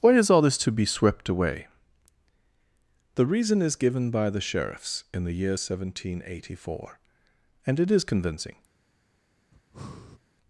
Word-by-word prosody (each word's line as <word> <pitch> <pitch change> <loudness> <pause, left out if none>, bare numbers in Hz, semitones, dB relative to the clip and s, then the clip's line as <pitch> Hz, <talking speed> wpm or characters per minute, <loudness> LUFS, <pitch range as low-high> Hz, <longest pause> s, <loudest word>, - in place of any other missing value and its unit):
Why 235 +2 +9
is 225 -5 +6
all 175 -3 +9
this 140 -3 +4
to 125 - +1
be 110 -2 0
swept 105 -2 +1
away?" 90 -2 -1 1.5
The 125 - +3
reason 215 0 +2
is 155 -4 +1
given 125 -1 0
by 110 -3 0
the 100 0 -4
sheriffs - - -4
in 90 - -4
the 85 - -5
year 95 +2 -2
seventeen 95 -1 -6
eighty 90 -3 -13
four, - - -11 0.7
and 130 +5 +1
it 175 +4 +2
is 200 -4 +4
convincing. 90 -6 -4
110 Hz, 145 wpm, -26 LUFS, -, 1.5 s, Why